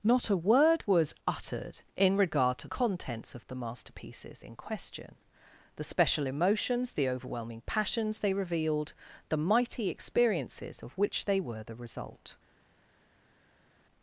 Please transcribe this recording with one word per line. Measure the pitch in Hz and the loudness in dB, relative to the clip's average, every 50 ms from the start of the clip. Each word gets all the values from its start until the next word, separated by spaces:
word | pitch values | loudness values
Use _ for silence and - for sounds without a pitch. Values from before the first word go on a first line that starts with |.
| - | 4
Not | 214 240 247 - - | 4 2 2 2 2
a | 208 | 0
word | 175 160 196 226 269 302 320 330 320 - | 2 4 4 6 6 6 6 4 2 2
was | - 190 170 160 156 - _ _ | 4 4 4 4 4 0 _ _
uttered | - 156 - - - - 117 - - - - - _ _ | -4 -4 -2 -4 -4 -4 -4 -6 -8 -10 -12 -14 _ _
in | - 196 185 196 | 2 4 4 4
regard | 196 196 165 - 147 127 127 131 - | 4 2 2 2 2 2 2 2 -2
to | - | -6
contents | 127 - - 254 226 190 - - - 120 110 - - - | -8 -2 0 0 0 0 -2 -4 -6 -6 -4 -4 -6 -6
of | 123 - - | -6 -8 -8
the | 127 | -8
masterpieces | 127 123 113 120 - - - - - - 123 120 - - - - - | -6 -6 -4 -4 -4 -4 -6 -8 -12 -12 -6 -4 -4 -4 -4 -8 -10
in | - - 113 | -10 -10 -14
question, | - - - 220 - - - - - - - - _ _ _ _ _ - - - - - _ _ | -14 -8 -8 -4 -2 -2 -4 -4 -6 -12 -12 -16 _ _ _ _ _ -20 -20 -20 -20 -20 _ _
the | - 151 | 0 2
special | - - - 165 - - 160 143 | 2 4 4 4 4 4 0 0
emotions, | 131 135 147 170 196 214 202 - - 247 240 254 240 | -2 0 2 2 2 2 0 0 -2 -2 0 0 -2
the | - - 139 131 | 0 0 0 0
overwhelming | 127 123 127 123 120 120 113 117 113 113 _ | 0 -4 -6 -6 -6 -6 -6 -8 -10 -10 _
passions | - - 214 208 - - 226 220 214 214 - | -4 -2 -2 -2 0 -2 -2 0 0 0 0
they | - 196 190 | 0 0 0
revealed, | 196 190 170 175 160 156 156 151 151 151 - - _ - - - - _ _ | 0 -2 -2 -2 0 2 2 0 0 -2 -4 -8 _ -20 -20 -20 -20 _ _
the | 160 | -2
mighty | 151 156 180 208 240 254 - - - 220 185 | 0 2 4 4 2 4 2 -2 0 0 -4
experiences | - - - - _ 233 240 233 202 160 123 - - - - 101 - - | -2 0 -2 2 _ 4 4 4 2 0 0 -2 -2 -4 -2 -6 -8 -8
of | - - - - | -10 -10 0 0
which | 202 208 - - - | 0 0 0 -2 0
they | - 196 196 | 0 0 0
were | 170 127 110 107 110 | 0 -2 -6 -8 -8
the | - 113 | -10 -10
result. | 120 120 117 - 127 117 117 - - _ - - _ _ _ _ _ _ _ _ _ _ _ _ _ _ _ _ _ _ _ _ _ _ _ _ _ _ _ _ _ _ _ _ _ | -8 -4 -4 -4 -4 -4 -8 -12 -14 _ -16 -16 _ _ _ _ _ _ _ _ _ _ _ _ _ _ _ _ _ _ _ _ _ _ _ _ _ _ _ _ _ _ _ _ _